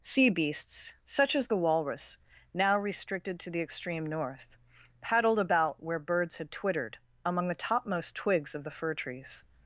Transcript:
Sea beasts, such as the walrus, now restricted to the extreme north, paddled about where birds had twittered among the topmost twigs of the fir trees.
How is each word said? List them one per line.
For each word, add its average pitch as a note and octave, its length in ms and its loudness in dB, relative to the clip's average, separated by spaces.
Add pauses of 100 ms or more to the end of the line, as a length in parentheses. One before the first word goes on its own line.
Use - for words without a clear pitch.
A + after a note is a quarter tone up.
Sea C4 280 6
beasts, - 720 -2
such - 320 2
as C4+ 120 2
the A3+ 80 0
walrus, D#3+ 600 0 (380)
now G3 200 4
restricted G3 640 -4
to F3+ 120 -8
the E3+ 100 -2
extreme E3 460 -6
north, D3+ 500 -6 (420)
paddled A3+ 380 4
about E3+ 460 2
where E3 160 -2
birds F3 380 0
had D3+ 120 -8
twittered D3+ 480 -4 (260)
among F3+ 260 0
the F3 60 -2
topmost G#3 600 -2
twigs E3 400 0
of D3 80 -8
the D3 80 -8
fir D#3+ 240 -4
trees. C3 480 -6 (220)